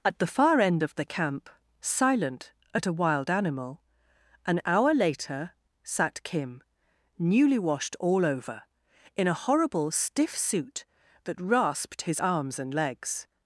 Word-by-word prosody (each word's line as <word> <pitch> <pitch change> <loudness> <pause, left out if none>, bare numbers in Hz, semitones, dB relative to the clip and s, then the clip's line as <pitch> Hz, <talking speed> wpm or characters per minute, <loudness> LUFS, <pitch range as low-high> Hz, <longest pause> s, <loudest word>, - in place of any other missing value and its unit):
At 195 -1 +1
the 185 - +1
far 290 - +5
end 175 -6 +3
of 155 -1 -2
the 155 - -3
camp, 145 -3 -4 0.3
silent 260 - +1 0.2
at - - 0
a 185 - 0
wild 160 -5 0
animal, 150 -8 -2 0.6
an 175 -1 +1
hour 215 - +4
later 155 - -1 0.3
sat - - -1
Kim, 135 -6 -6 0.5
newly 245 +10 +4
washed 150 -8 -2
all 185 +1 +2
over, 135 -6 -4 0.5
in 190 -2 +2
a 175 - +3
horrible 250 - +1
stiff 295 - +1
suit 475 -1 -1 0.4
that 180 - -7
rasped 195 - 0
his 165 -4 -2
arms 155 -8 -1
and 135 +1 -6
legs. 150 -6 -3
175 Hz, 145 wpm, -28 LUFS, 145-205 Hz, 0.6 s, far